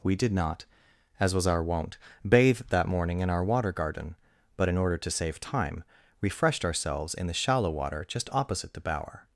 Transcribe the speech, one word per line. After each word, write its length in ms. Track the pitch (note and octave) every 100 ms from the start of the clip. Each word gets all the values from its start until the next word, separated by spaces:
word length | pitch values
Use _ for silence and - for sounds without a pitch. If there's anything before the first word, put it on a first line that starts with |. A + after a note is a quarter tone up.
We 120 | F#2+
did 160 | F#2+ B2
not, 340 | F#2+ D#2+ D2+ - _ _ _ _ _
as 160 | F#2+
was 120 | F#2 F2+
our 160 | E2+
wont, 340 | E2 E2+ - - - - G2
bathe 340 | A#2+ C3 A#2 -
that 180 | F2+ -
morning 320 | F2+ F2 F2
in 100 | F#2
our 140 | F2
Water 280 | F#2 B2 G#2+
Garden, 440 | - D#2 D2+ D#2 E2 _ _ _ -
but 120 | F#2
in 80 | F2+
order 200 | F#2 E2+
to 140 | E2+
save 280 | - E2 -
time, 440 | - C3+ D2+ E2 - - _ _
refreshed 460 | G2+ - D#3+ -
ourselves 480 | F2 E2 D#2+ C#2+ D#2
in 140 | - F2
the 60 |
shallow 360 | E2+ - C3 F#2
water 360 | D2+ C#2+ D2+ D2+
just 220 | A#2+ -
opposite 420 | C3+ - F#2+ -
the 80 | -
bower. 460 | E2+ D2+ - - -